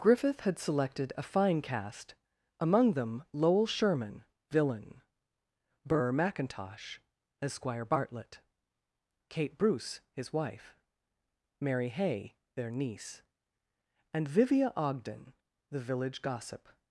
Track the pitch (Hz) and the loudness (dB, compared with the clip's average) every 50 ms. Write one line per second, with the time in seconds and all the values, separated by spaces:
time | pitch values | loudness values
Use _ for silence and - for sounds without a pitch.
0 | - 208 240 - - 277 277 - - 202 165 - - - 151 143 135 131 - - | 10 8 8 8 6 -2 -2 0 -2 -2 -2 0 -2 0 0 0 0 0 -2 -6
1 | 135 127 - - 123 - - 196 196 196 170 156 143 - 131 113 98 104 - - | -6 -6 -6 -10 -10 -2 2 2 4 4 2 0 0 -2 -4 -4 -4 -8 -12 -14
2 | - - - _ _ _ _ _ _ _ _ _ 170 165 185 226 254 233 165 135 | -18 -20 -20 _ _ _ _ _ _ _ _ _ 2 4 6 6 6 6 4 2
3 | 120 113 113 120 - _ - 147 156 165 180 202 220 214 - - 220 202 175 135 | -2 -4 -6 -8 -10 _ -2 2 4 4 4 4 2 0 0 2 2 2 2 2
4 | 113 104 - - - _ _ _ _ _ 147 156 151 139 120 104 - - - - | -2 -6 -10 -14 -18 _ _ _ _ _ 2 2 2 2 0 -4 -10 -14 -18 -20
5 | _ _ _ _ _ _ _ _ _ _ _ _ _ _ _ _ _ 135 160 151 | _ _ _ _ _ _ _ _ _ _ _ _ _ _ _ _ _ 0 2 2
6 | 127 123 127 143 170 196 - - 139 127 - - 98 95 104 - - - - - | 2 2 2 2 0 0 0 -4 -4 -4 -6 -10 -10 -10 -12 -14 -14 -14 -16 -16
7 | _ _ _ _ _ _ _ _ 139 143 - - - 131 117 117 117 - 156 139 | _ _ _ _ _ _ _ _ -6 -6 -6 -4 -6 -6 -4 -4 0 0 0 0
8 | 131 - 120 117 - _ - - _ _ _ _ _ _ _ _ _ _ _ _ | 0 -4 -8 -12 -12 _ -18 -20 _ _ _ _ _ _ _ _ _ _ _ _
9 | _ _ _ _ _ _ - 160 151 135 - - 190 220 170 117 - - - - | _ _ _ _ _ _ -4 -4 -4 -4 0 2 2 2 2 2 -4 -10 -14 -14
10 | _ _ _ - 127 - - 156 156 117 107 113 - - - _ _ _ _ _ | _ _ _ -10 -8 -4 -2 -2 -2 -2 -8 -12 -18 -20 -20 _ _ _ _ _
11 | _ _ _ _ _ _ _ _ _ _ _ _ 139 139 131 127 123 123 113 156 | _ _ _ _ _ _ _ _ _ _ _ _ -2 0 0 0 -2 -2 -2 0
12 | 202 180 123 101 101 - _ _ _ _ _ - 120 113 117 127 139 123 104 92 | 0 0 0 -2 -6 -12 _ _ _ _ _ -6 -6 -4 -2 -2 -4 -4 -4 -8
13 | - - - - _ _ _ _ _ _ _ _ _ _ _ _ _ _ _ _ | -12 -16 -16 -18 _ _ _ _ _ _ _ _ _ _ _ _ _ _ _ _
14 | _ _ - 156 160 143 143 196 254 254 277 269 269 240 - - 156 143 135 131 | _ _ -4 -2 -2 2 4 4 6 6 6 4 4 2 0 0 0 0 -2 -4
15 | 107 110 107 110 127 127 - _ _ _ _ _ _ _ 143 139 120 120 131 127 | -8 -10 -12 -12 -16 -20 -20 _ _ _ _ _ _ _ -8 -8 -4 -2 -2 -2
16 | 131 131 127 - - 139 127 117 - - - - _ - _ _ _ _ | -2 -4 -4 -6 -6 -6 -6 -6 -8 -12 -14 -14 _ -20 _ _ _ _